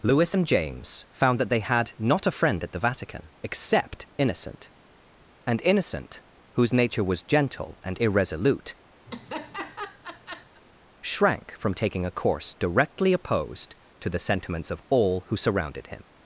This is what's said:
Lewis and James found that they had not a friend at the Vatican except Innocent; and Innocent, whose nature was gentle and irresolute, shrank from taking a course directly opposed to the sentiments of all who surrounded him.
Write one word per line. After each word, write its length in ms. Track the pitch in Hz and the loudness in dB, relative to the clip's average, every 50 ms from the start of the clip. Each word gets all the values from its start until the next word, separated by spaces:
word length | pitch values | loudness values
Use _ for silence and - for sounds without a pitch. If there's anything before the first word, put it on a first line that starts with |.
| - | 4
Lewis 320 | 107 135 147 170 165 | 4 4 4 4 4
and 140 | - 190 175 | 2 0 2
James 600 | - 123 92 80 71 65 64 - - - - - _ | 4 2 2 2 -2 -8 -8 -8 -6 -6 -6 -8 _
found 300 | - - 139 127 123 113 | -2 2 2 2 4 2
that 80 | 123 98 | 0 0
they 100 | 123 113 | 0 0
had 320 | 101 - 123 117 117 - - - | 0 0 0 0 0 -2 -6 -2
not 280 | 110 117 147 190 - | 2 2 2 2 2
a 40 | 190 | -2
friend 320 | - - - 151 107 85 | 0 2 0 2 2 0
at 80 | 87 - | -4 -6
the 80 | - 90 | -4 -2
Vatican 520 | 117 120 127 - - - - - - - - - | -2 -2 -2 -2 -10 -12 -12 -14 -16 -16 -16 -12
except 640 | - - - - - - 226 185 - - - - - - - | -10 -6 -4 -4 0 2 2 2 2 0 -10 -14 -14 -12 -2
Innocent; 540 | - 143 120 - - - - - - - - - - - - - - - - - - - - - _ - | 0 0 0 0 -2 -6 -6 -10 -14 -18 -20 -20 -20 -20 -20 -20 -20 -20 -20 -20 -20 -20 -20 -20 _ -2
and 160 | - 117 110 | -2 -2 2
Innocent, 580 | - 170 196 208 175 - - 76 62 - - - - - _ - - _ | 2 2 2 4 2 0 -4 -6 -8 -10 -14 -14 -16 -20 _ -20 -20 _
whose 200 | - - 123 110 | 2 2 2 4
nature 300 | 123 123 123 117 - 120 | 4 2 2 2 0 0
was 220 | 101 90 92 - - | 0 0 0 -2 0
gentle 540 | - 147 151 143 127 - - - - - - | 2 2 4 4 2 -2 -8 -10 -10 -10 -10
and 160 | - 95 92 - | -8 -8 -2 0
irresolute, 760 | 120 110 95 101 95 - 80 80 101 139 120 - - - - - - - - - - - 240 240 - - - 302 294 - - 392 - - - - 403 392 - - - 359 320 - - - 349 - - - - - - - - _ - - _ - | 2 4 4 4 2 2 0 2 2 2 2 2 -4 -14 -14 -14 -20 -20 -20 -20 -16 -16 -16 -16 -12 -10 -10 -10 -10 -10 -12 -12 -12 -12 -10 -12 -12 -12 -14 -18 -18 -18 -18 -16 -16 -16 -16 -16 -18 -20 -20 -20 -20 -20 -20 _ -20 -20 _ -8
shrank 560 | - - - - 202 190 117 - - - - | -4 -4 0 2 4 2 2 0 -6 -16 -14
from 180 | - - 107 90 | -4 -2 -2 0
taking 320 | - 113 98 - 92 90 | 0 -2 -2 0 -2 -4
a 60 | 90 | -4
course 440 | - - - 110 78 73 - - - | -4 0 0 0 0 0 -4 -8 -4
directly 580 | - 101 87 85 117 143 - - - 196 190 180 | -2 -2 0 2 2 0 0 -2 0 2 2 2
opposed 640 | 180 - - 113 87 73 57 - - - - - _ _ _ _ - | 0 0 -2 -2 -2 -2 -4 -8 -10 -10 -12 -14 _ _ _ _ -8
to 80 | - 98 | -6 -4
the 100 | 82 87 | -2 -2
sentiments 500 | - - 101 92 - - 87 82 80 - | 0 0 0 -2 -2 -6 -6 -6 -4 -6
of 120 | 90 - - - | -8 -8 -2 2
all 340 | 135 127 107 92 92 92 - | 2 4 4 4 2 0 -2
who 100 | - 110 | -4 -4
surrounded 500 | - - 117 98 95 80 73 67 67 - | 0 0 2 2 0 -2 -4 -8 -12 -14
him. 160 | - - - - _ _ _ _ | -14 -16 -16 -18 _ _ _ _